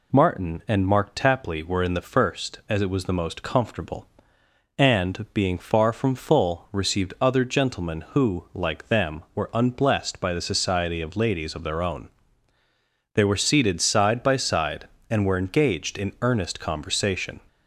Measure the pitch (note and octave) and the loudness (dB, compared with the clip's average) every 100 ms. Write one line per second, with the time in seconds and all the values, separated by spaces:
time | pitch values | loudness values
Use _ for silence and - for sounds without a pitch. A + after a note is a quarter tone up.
0 | _ C3 D#3+ - F2 E2 - G2+ F#2+ G2+ | _ 4 4 2 -6 -6 -2 0 4 2
1 | G2+ - C3+ C3 - D#2+ E2 F2+ F2+ F2 | 0 0 2 2 -4 -8 -2 0 0 -2
2 | - C3+ G2+ - - - - G#2 G2 F#2+ | 0 2 2 -2 -12 -12 -4 -2 0 -2
3 | F2 F#2 E2 - - C3 G#2+ - E2 - | -2 -2 -4 -6 -2 -2 -2 -8 -10 -12
4 | - _ _ _ _ _ _ - C#3 G#2+ | -12 _ _ _ _ _ _ 2 4 4
5 | F2+ F#2+ G#2+ - F#2+ F2+ - A2 A2 A#2+ | 0 -4 -4 0 0 -2 0 2 2 2
6 | C3+ B2+ - D3+ F2+ E2+ - G2 F#2+ G#2 | -2 -2 2 2 2 -2 -6 -4 -2 -2
7 | F#2 - C3 C3 B2 C#3 C3 - E2+ D#2+ | -2 0 2 2 0 0 0 -2 -6 -6
8 | - D3 B2 F2 - G2 E2+ D#2 - A2+ | -2 0 2 0 -8 -4 -4 -4 0 0
9 | E2 D#2 - - G2 A2+ B2 B2 C#3 F#2 | 0 -6 -8 -6 -4 0 0 2 0 2
10 | - - F#2 F2 - G2 - F2+ F2 E2+ | -2 -6 -4 -4 -2 -2 0 0 0 -4
11 | D#2 F#2 A2+ F2 D#2 D#2+ D#2+ D#2+ F2 C#2 | -6 -2 -2 -2 -6 -8 -6 -2 -4 -4
12 | G#1+ _ _ _ _ _ _ _ _ _ | -12 _ _ _ _ _ _ _ _ _
13 | _ - G2+ G2+ - D3 A2 E2+ - A2 | _ 2 2 2 2 4 2 2 2 4
14 | G2+ A#2+ C3+ C3+ - F2 D2+ - - _ | 2 2 0 0 0 0 -2 -6 -14 _
15 | _ A2 G2 F#2 F#2+ D3+ D3 D#2+ - - | _ 0 0 0 0 2 2 0 -4 -6
16 | G2 - B2 A#2+ E2+ - - D#2 F2+ - | -8 -2 0 0 -2 -6 -4 -4 -4 -2
17 | G#2 F#2 - - _ _ | 0 -2 -6 -12 _ _